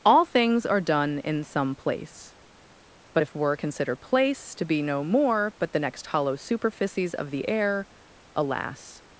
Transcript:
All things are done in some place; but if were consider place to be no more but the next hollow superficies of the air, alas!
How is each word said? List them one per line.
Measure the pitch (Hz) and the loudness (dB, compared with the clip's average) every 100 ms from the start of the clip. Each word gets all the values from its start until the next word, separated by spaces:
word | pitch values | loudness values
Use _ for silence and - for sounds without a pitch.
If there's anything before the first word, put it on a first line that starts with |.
All | - 285 | 8 6
things | 339 247 233 233 | 6 2 2 2
are | - 202 | 2 0
done | 165 151 147 143 | 2 2 0 -2
in | - 151 | -2 -4
some | 151 147 135 | -2 -2 -2
place; | 135 151 - 160 - - - - - - - - - - | -2 -4 -4 -8 -16 -20 -20 -20 -20 -20 -20 -20 -20 -4
but | 165 | -2
if | 151 | 0
were | 151 147 | 0 0
consider | 147 151 - 135 127 | 0 -4 -2 -2 -2
place | - 254 269 277 - | 0 2 2 -2 -10
to | - 160 | -8 0
be | 156 | 0
no | 147 143 | 0 -2
more | 151 240 285 220 208 - | 2 2 4 2 -2 -4
but | 170 | -2
the | 151 | 0
next | 143 - - | -2 -6 -4
hollow | 156 143 139 | 0 0 -2
superficies | - 233 226 - 196 - 180 | -4 -2 -2 -2 -4 -2 -4
of | - 147 | -4 -6
the | 139 - | -4 -2
air, | 220 202 202 190 - - - - | -2 0 -2 -6 -16 -20 -20 -8
alas! | - 143 127 - 139 - - - | -4 -2 -2 -6 -10 -16 -20 -20